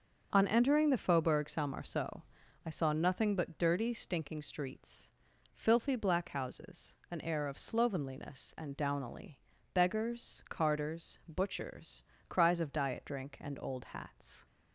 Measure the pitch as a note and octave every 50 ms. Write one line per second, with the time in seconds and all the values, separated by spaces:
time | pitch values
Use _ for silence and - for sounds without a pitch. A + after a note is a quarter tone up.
0 | _ _ _ _ _ _ - G3 G3 - - A#3 A#3+ C4 D4 D4+ D#4 D4+ C#4 -
1 | - - E3+ E3 D#3 E3 D3+ D3 D3 - - D#3+ D3 C#3 C3 - C#3+ - - D#3
2 | C3 - - D#3+ - - - - - - _ - _ D#3+ - - E3+ D#3 D3+ D#3
3 | E3 F3+ F#3 - A3 G#3 G3+ F3+ D3+ - D#3+ _ E3+ E3 E3+ F#3 A3+ A#3+ A#3 -
4 | - - - E3 D#3 - D#3+ D3+ D3 - - - C#3+ C3 - - - - - -
5 | - - _ _ _ _ _ _ _ - _ - - A3+ A#3 A#3 - - C4 A3+
6 | - G3 F3 F3 - - - C#3+ C3 B2 - - - - - - - - - _
7 | _ _ F3 E3 - E3 D#3+ D3+ D3 C#3+ C3+ - - - - A3+ A#3+ A#3+ G3+ D#3+
8 | C#3+ C3 C3+ - - - C3 - - - - - D#3 C#3+ C#3 - D3 C#3+ C#3+ C#3+
9 | C3 A#2+ C#3 - - - D3 _ _ _ _ _ _ _ _ F#3 F3+ F3+ G3+ G#3+
10 | A3 A#3 A#3+ A#3 - - - - - - - - E3 D3+ D3+ D3+ D3 D3+ D#3+ E3
11 | - - - - - - D#3 - F#3+ G3 - - A2+ D2 - - D#3+ - - -
12 | _ _ - _ _ _ - - E3+ E3+ F3 E3+ E3 C#3+ - D#3 C#3 C3+ B2+ -
13 | - - D3 C3+ C3 C#3 - - - C#3+ C#3+ - - C3+ C3 B2+ - - - -
14 | - - _ _ - - - - - _ _ _ _ _